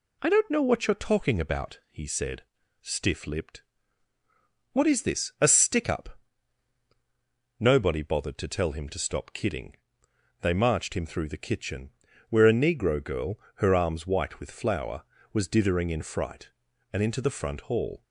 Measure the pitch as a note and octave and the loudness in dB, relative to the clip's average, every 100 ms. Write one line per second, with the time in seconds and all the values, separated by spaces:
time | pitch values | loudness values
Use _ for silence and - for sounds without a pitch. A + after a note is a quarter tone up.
0 | _ _ D#4+ G#4 G#4+ D4+ B3+ A#3+ - G3 | _ _ 2 2 2 0 2 2 2 -2
1 | - G#3+ - G2+ D2+ C#2+ - - _ - | 0 0 2 0 0 -2 -4 -12 _ -12
2 | D2 - C2 C2 _ _ _ _ - - | -8 -4 -4 -6 _ _ _ _ -10 -2
3 | G2+ - - D#2 - - _ _ _ _ | -2 -2 -4 -6 -8 -20 _ _ _ _
4 | _ _ _ _ _ _ _ B3+ D4+ C4 | _ _ _ _ _ _ _ 0 2 2
5 | - - - _ D3 - - A#3+ - - | -2 -4 -8 _ 4 4 4 0 -2 -4
6 | - - _ _ _ _ _ _ _ _ | -6 -18 _ _ _ _ _ _ _ _
7 | _ _ _ _ _ _ A2+ C3+ F#2 D#2+ | _ _ _ _ _ _ 4 6 4 0
8 | D#2 D#2 D2 - D#2 - E2+ D#2 D2 - | 0 -2 -2 -10 -8 -2 -2 -2 -8 -8
9 | - D#2 - - G#2+ E2 G1+ _ _ _ | -4 -4 -6 -6 -4 -4 -12 _ _ _
10 | _ _ _ _ F2 F2+ B2 G2+ - G2 | _ _ _ _ 0 2 2 0 -2 -6
11 | E2 - D2+ - - G#2+ - C2 C2+ _ | -4 -4 -6 -8 -6 -6 -6 -10 -12 _
12 | _ _ _ A2+ A2 A2+ D3+ D#3 F#2 D2+ | _ _ _ 6 8 8 2 2 0 0
13 | D2 C2+ C#2 G#2+ - - G2 F2+ E2+ E2 | -4 -4 -4 -6 -12 0 4 4 2 -4
14 | F#2+ F#2 D2 - C#2+ - A2+ F2 A#1 B1 | -2 0 -2 -8 -16 -4 -2 -2 -4 -10
15 | _ _ _ A2 F#2+ A2 G2 F2+ F2 D#2+ | _ _ _ -4 2 2 2 0 0 -4
16 | - - C#2+ - - _ _ _ _ G2+ | -4 -6 -6 -8 -20 _ _ _ _ -2
17 | G#2+ B2 C3+ - D2 C#2+ - A#2 B1+ G1+ | -2 -2 -4 -4 -6 -6 -4 -4 -4 -8
18 | _ | _